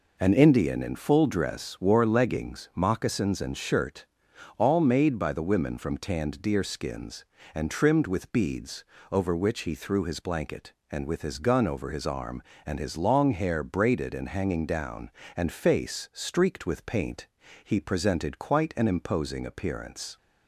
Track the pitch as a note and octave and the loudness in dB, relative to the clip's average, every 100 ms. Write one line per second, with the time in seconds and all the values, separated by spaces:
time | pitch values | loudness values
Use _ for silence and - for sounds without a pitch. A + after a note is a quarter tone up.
0 | _ _ F#2 G2 D#3 B2 D2 B1+ B1 B1+ | _ _ 4 8 8 8 4 0 -4 -6
1 | - D3+ D3 G2+ C#2+ A1+ - - F#2 A2 | 2 4 4 2 -2 -4 -14 -2 4 4
2 | A2+ A#2 B2+ - A#1+ B1 - - F#2 A2+ | 4 2 2 0 -6 -12 -12 -2 0 0
3 | A#2 - G2+ F#2 C2 C2+ - A#2 B1+ - | -2 -2 -2 -2 -4 -6 0 0 0 -8
4 | - _ _ - - - A#2 E3+ D3 B2+ | -20 _ _ -20 -20 0 2 4 4 4
5 | D3+ A2+ E2+ D2 D#2+ G2+ C2 A#1+ C#2 C#2+ | 2 2 -2 -2 0 0 0 -4 -4 -4
6 | - E2+ D2+ C#2+ G#2+ G#2 F2+ - C2 A1+ | -2 -2 -2 -4 0 0 0 -6 -6 -8
7 | A1+ - - _ - D#2 D#2+ - D3+ D#3+ | -12 -14 -20 _ -10 -4 -4 4 4 6
8 | F#2 F2+ - B2 E2 B1+ A#1+ - _ - | 2 -2 0 0 0 -2 -10 -16 _ -20
9 | - G2 F2+ E2+ G2+ A#2 - D#2 - G2 | -2 0 0 0 0 0 -6 -6 -2 0
10 | E2 D2+ - E2 D2+ - - _ _ D2 | 0 -4 -4 -4 -4 -10 -14 _ _ -6
11 | C#2 E2 D#2 C#2 A#2+ B2+ G2 C2+ C2+ D2+ | -4 -4 -4 -2 2 2 2 -2 -6 -6
12 | D#2+ C2+ A#1+ B1+ - - - D2+ C#2+ D#2 | -4 -4 -6 -10 -14 -16 -8 -6 -6 -2
13 | F#2 C3+ C#3+ F2+ F2+ D#2+ C#2 F#2+ A2+ G#2+ | 2 4 2 0 -2 -2 -2 0 2 2
14 | B1+ C2 C2+ F#2+ F#2+ E2 D2+ D#2+ C2+ A1+ | -4 -6 -6 -2 0 0 0 -4 -4 -10
15 | A#1+ - - - E2+ - F3 A2+ B1 - | -14 -18 -12 -4 -4 0 2 2 -2 -10
16 | - - - - F#3 - - D#2 - G#2+ | -12 -12 -6 0 0 0 -6 -6 -4 -4
17 | C2 - - _ - - - G#2+ - F#2 | -2 -8 -16 _ -20 -20 -2 -2 0 0
18 | G2 F2+ D2+ - - D3 D#3+ - A2 F2 | 2 2 -2 -8 0 0 2 0 2 2
19 | - F2+ C#2 C2 B1 - F2 A#1+ A#1 - | 0 -2 -2 -6 -8 -6 -6 -6 -10 -12
20 | - - _ _ | -14 -14 _ _